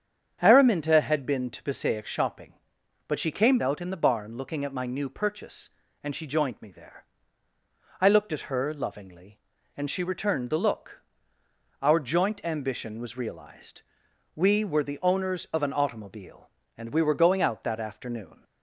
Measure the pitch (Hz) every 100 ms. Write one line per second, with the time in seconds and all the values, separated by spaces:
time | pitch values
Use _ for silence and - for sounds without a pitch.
0 | _ _ _ _ 180 262 262 180 156 160
1 | 123 151 131 135 127 - - 131 139 110
2 | - - 127 - 82 _ _ _ _ _
3 | - 147 160 - 233 262 135 147 180 185
4 | 151 113 104 117 135 156 139 135 127 131
5 | 139 - 208 202 - - - _ _ _
6 | 147 143 151 147 139 110 107 85 82 -
7 | _ _ _ _ _ _ _ _ _ -
8 | 196 208 208 151 - 131 143 151 117 107
9 | 95 87 95 - _ _ _ - 143 -
10 | 175 180 208 156 123 156 208 - - -
11 | _ _ _ _ _ _ _ _ 139 165
12 | 123 165 196 208 170 156 131 123 113 110
13 | 117 - 117 85 76 - - - _ _
14 | _ _ _ - 190 208 214 151 143 143
15 | 180 190 190 180 - 156 143 139 143 113
16 | 101 107 90 - - _ _ - 113 147
17 | 151 135 170 190 151 110 127 113 107 -
18 | 123 117 92 - _ _